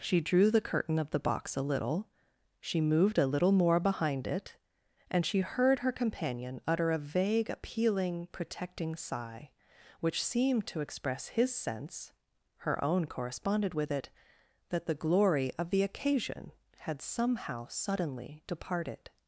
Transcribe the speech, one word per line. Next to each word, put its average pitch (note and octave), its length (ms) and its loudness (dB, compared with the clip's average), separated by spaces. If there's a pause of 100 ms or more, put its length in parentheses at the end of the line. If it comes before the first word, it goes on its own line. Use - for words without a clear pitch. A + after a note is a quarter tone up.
She - 180 2
drew F#3 300 6
the A3 120 4
curtain - 360 -2
of D#3 140 -2
the D3 80 0
box - 360 -2
a C3+ 60 -2
little, C#3+ 480 -2 (520)
she - 200 -2
moved D#3 360 4
a C#3 100 4
little D3 240 4
more F3 300 6
behind D#3 460 0
it, - 280 -4 (560)
and F3 140 2
she F#3+ 160 0
heard B3+ 380 2
her B3+ 120 0
companion C3 760 -4
utter E3 240 0
a D#3+ 80 2
vague F#3 520 0
appealing, F#3 840 -2
protecting E3 640 -6
sigh, A#2+ 560 -10 (480)
which - 240 -2
seemed B3 440 0
to - 120 -6
express - 500 -6
his B3+ 240 0
sense - 600 -8 (460)
(her - 220 0
own E3 260 4
corresponded F#3+ 680 0
with D3+ 180 0
it) C#3+ 180 -2 (600)
that E3+ 160 0
the D#3+ 100 2
glory D#3+ 640 4
of E3+ 120 -4
the F#3+ 140 4
occasion - 720 -2 (300)
had D3+ 180 -4
somehow G#3+ 680 -4
suddenly D3+ 800 -4
departed. E3 640 -6 (180)